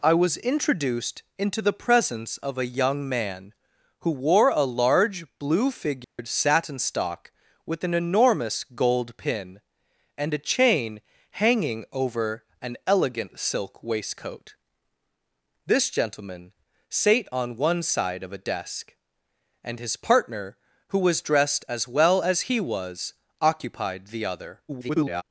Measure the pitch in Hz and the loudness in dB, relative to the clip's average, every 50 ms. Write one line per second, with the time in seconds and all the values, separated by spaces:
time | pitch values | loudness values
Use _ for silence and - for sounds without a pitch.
0 | - 156 170 170 175 180 - - - 240 277 302 - - 254 160 143 131 120 120 | 6 4 6 6 4 2 0 -2 -2 -2 0 0 0 0 0 0 0 -2 -2 -2
1 | - - - - _ _ _ - 202 202 - 226 180 202 196 - - - 240 240 | -4 -6 -10 -12 _ _ _ -4 -4 -2 -2 0 0 0 -2 0 2 4 4 4
2 | 233 - - 110 113 - - - - 139 127 131 127 123 123 127 127 131 139 143 | 4 0 -6 -6 -8 -10 -10 -6 -6 -6 -2 -2 -4 -2 0 0 2 2 0 -2
3 | 143 135 131 120 110 101 92 92 95 101 _ _ _ _ _ _ _ _ _ _ | -4 -2 -2 -2 -2 -2 -6 -8 -12 -18 _ _ _ _ _ _ _ _ _ _
4 | - 170 151 127 131 151 175 208 233 269 202 156 143 131 120 120 120 127 139 175 | -2 -2 -2 0 2 4 6 6 6 6 4 2 0 0 2 2 4 4 6 4
5 | 208 220 196 180 165 _ _ _ 147 143 156 196 247 277 254 - - 151 139 131 | 4 2 -2 -10 -14 _ _ _ 0 0 2 2 2 0 -2 -2 -4 -4 -4 -4
6 | 120 _ _ - 113 - - - - 147 147 165 - - 143 127 - - - 113 | -10 _ _ -12 -8 -6 -4 0 2 2 2 2 0 -2 -8 -6 -6 -4 -2 -2
7 | 95 87 85 - _ - _ _ _ _ _ _ _ - 165 - - 175 175 170 | -2 -2 -4 -8 _ -20 _ _ _ _ _ _ _ -6 -4 -2 -2 0 0 0
8 | 170 170 180 208 247 254 214 151 120 110 - - - _ 127 113 131 123 123 123 | 0 2 4 6 6 6 4 2 0 -2 -4 -6 -8 _ -2 2 2 4 4 2
9 | 120 117 - - - 151 120 104 95 90 92 101 _ _ _ _ _ _ _ _ | 0 -4 -10 -6 -4 -4 -4 -4 -6 -10 -14 -20 _ _ _ _ _ _ _ _
10 | _ _ _ - 147 160 151 143 _ - - - 262 254 202 143 117 110 110 104 | _ _ _ -4 -2 -2 -2 -4 _ -4 2 4 4 4 4 2 0 -4 -6 -10
11 | _ _ _ _ _ _ _ - 208 226 247 233 175 131 113 113 104 _ - 135 | _ _ _ _ _ _ _ 2 2 4 4 4 2 0 -2 -4 -6 _ -2 0
12 | 135 127 117 117 113 110 110 117 _ _ _ _ - 123 120 - _ - 202 190 | 0 0 0 0 -2 -2 -2 -6 _ _ _ _ -10 -10 -10 -6 _ 2 4 4
13 | 156 131 120 117 104 92 - - - - - 117 98 - _ - - 117 113 110 | 4 2 0 -4 -6 -6 -8 -8 -6 -4 -2 -2 -4 -6 _ -12 -4 -2 -2 -2
14 | 101 - - - - 95 - - _ - - _ _ _ _ _ _ _ _ _ | -2 -6 -12 -8 -8 -10 -10 -10 _ -20 -20 _ _ _ _ _ _ _ _ _
15 | _ _ _ _ _ _ _ _ _ _ _ _ _ 151 214 269 226 190 - 143 | _ _ _ _ _ _ _ _ _ _ _ _ _ 2 2 2 2 0 0 -2
16 | 120 107 - - 101 98 92 87 90 92 _ _ _ _ _ _ _ _ - - | -2 -2 -4 -12 -12 -10 -12 -12 -14 -18 _ _ _ _ _ _ _ _ -6 0
17 | - 208 220 247 202 - 127 127 123 123 117 110 139 160 175 175 160 - - 127 | 2 4 2 2 0 -4 -4 -4 -2 -4 -2 0 0 0 0 0 -2 -2 -2 -2
18 | 98 92 90 92 92 90 98 95 _ 110 95 90 90 - - - - - _ _ | -2 -2 -4 -6 -8 -10 -10 -8 _ -4 -4 -4 -4 -8 -12 -12 -12 -14 _ _
19 | _ _ _ _ _ _ _ _ _ _ _ _ - - 120 113 120 113 - - | _ _ _ _ _ _ _ _ _ _ _ _ -10 -10 -10 -8 -6 -8 -8 -8
20 | - - 240 254 - - 117 104 98 95 - _ _ _ _ _ _ _ - 196 | 2 2 2 2 2 -2 -8 -8 -8 -10 -12 _ _ _ _ _ _ _ -2 2
21 | 180 180 165 - - - 151 143 143 139 - - - - 123 117 - 127 120 143 | 2 2 0 0 0 2 4 4 4 2 -2 -6 -6 -6 -6 -6 -6 -2 2 4
22 | 156 175 185 190 165 185 185 - - - 254 233 185 123 107 98 92 92 90 90 | 4 4 4 4 2 0 -2 -2 -2 -2 -2 -2 0 -2 -2 -4 -4 -6 -8 -10
23 | - - _ _ _ _ _ _ 156 156 160 - - 117 - - 110 98 92 95 | -12 -12 _ _ _ _ _ _ 2 2 2 2 -8 -10 -6 -4 -4 -4 -4 -6
24 | 95 101 110 113 107 95 92 82 87 85 95 _ _ - 143 127 120 123 151 156 | -10 -10 -8 -4 -4 -4 -4 -6 -8 -16 -16 _ _ -12 -12 -8 -6 -2 0 0
25 | 151 135 87 90 - _ | 0 0 -2 -6 -6 _